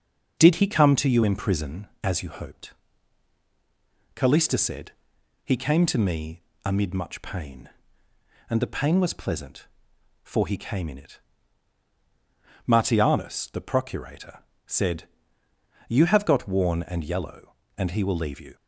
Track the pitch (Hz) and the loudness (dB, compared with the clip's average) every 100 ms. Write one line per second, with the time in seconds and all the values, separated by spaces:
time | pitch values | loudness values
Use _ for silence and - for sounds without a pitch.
0 | _ _ _ _ 165 170 202 - 147 143 | _ _ _ _ 6 8 0 4 4 6
1 | 143 120 107 95 - 80 73 85 101 _ | 4 4 2 0 0 0 -2 -8 -14 _
2 | 98 90 82 - 71 - - _ _ _ | -4 -4 -6 -10 -12 -14 -20 _ _ _
3 | _ _ _ _ _ _ _ _ _ _ | _ _ _ _ _ _ _ _ _ _
4 | _ - 127 156 - 127 - 73 76 _ | _ -2 2 2 2 -2 -2 -6 -12 _
5 | _ _ _ _ - 127 - 160 175 135 | _ _ _ _ -4 -2 2 2 2 2
6 | 98 80 78 82 _ _ 98 98 98 92 | 0 0 -6 -10 _ _ -2 0 0 -2
7 | 87 - - 95 73 65 60 _ _ _ | -6 -10 -8 -8 -8 -12 -18 _ _ _
8 | _ _ _ _ _ 113 113 - 143 180 | _ _ _ _ _ -2 -2 -2 0 2
9 | 180 - - 82 67 - - _ _ _ | 0 -2 -4 -4 -6 -16 -20 _ _ _
10 | _ _ - 123 90 98 - 98 82 67 | _ _ -4 -2 -2 -4 -6 -6 -6 -8
11 | 71 - _ _ _ _ _ _ _ _ | -16 -20 _ _ _ _ _ _ _ _
12 | _ _ _ _ _ - - 117 - 110 | _ _ _ _ _ -10 2 2 4 4
13 | 117 151 - - - - - 131 - 80 | 4 2 -2 -12 -8 -10 -2 -2 -2 -10
14 | 67 73 - - _ _ _ - 95 82 | -10 -16 -18 -20 _ _ _ -2 -2 -2
15 | - _ _ _ _ _ _ _ - 117 | -8 _ _ _ _ _ _ _ -2 2
16 | 165 202 208 139 - 95 90 85 82 87 | 4 4 2 0 0 0 2 0 -2 -6
17 | 76 90 80 - - _ _ - 95 95 | -4 -4 -6 -12 -20 _ _ -4 -4 -2
18 | 98 85 78 69 71 - | -2 -2 -4 -6 -14 -20